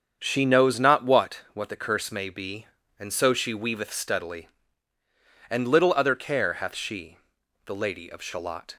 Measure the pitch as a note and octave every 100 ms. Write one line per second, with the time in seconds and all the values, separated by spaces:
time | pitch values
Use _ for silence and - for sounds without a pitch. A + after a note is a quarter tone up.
0 | _ _ - C#3 C3+ C3 C3 A2+ C3+ D3
1 | B2+ B2+ F#2+ - - G#2 G#2 G#2 - G#2+
2 | - G#2+ G2 F#2 F#2+ G#2 - _ _ _
3 | G2+ - C3+ B2+ - A2 A#2 A2 G#2 -
4 | - G2 F2 E2+ E2 _ _ _ _ _
5 | _ _ _ _ - A#2+ B2 D#3 F3+ F3
6 | C3+ B2+ - C#3 F#2 F2 F#2+ - - G2+
7 | D#2+ _ _ _ _ _ - G2+ G#2 F2
8 | E2+ F2 - F#2 E2+ E2 -